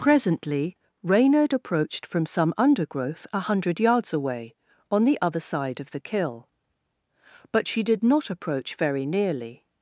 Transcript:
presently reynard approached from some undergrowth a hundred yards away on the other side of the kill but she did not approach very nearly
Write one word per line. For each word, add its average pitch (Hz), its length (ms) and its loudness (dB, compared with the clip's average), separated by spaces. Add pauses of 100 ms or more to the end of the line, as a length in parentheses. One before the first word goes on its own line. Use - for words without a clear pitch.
presently 170 760 0 (260)
reynard 269 500 4
approached 175 540 -2
from 170 180 0
some 165 320 0
undergrowth 160 760 0
a 202 60 -2
hundred 185 400 -2
yards 226 340 2
away 123 400 -4 (360)
on 208 140 2
the 277 160 4
other 165 220 -2
side 135 360 -6
of 139 120 -10
the 143 100 -10
kill 135 480 -6 (1040)
but - 160 0
she - 160 -2
did 220 220 0
not 285 260 2
approach 151 460 -6
very 139 280 -2
nearly 147 600 -4 (160)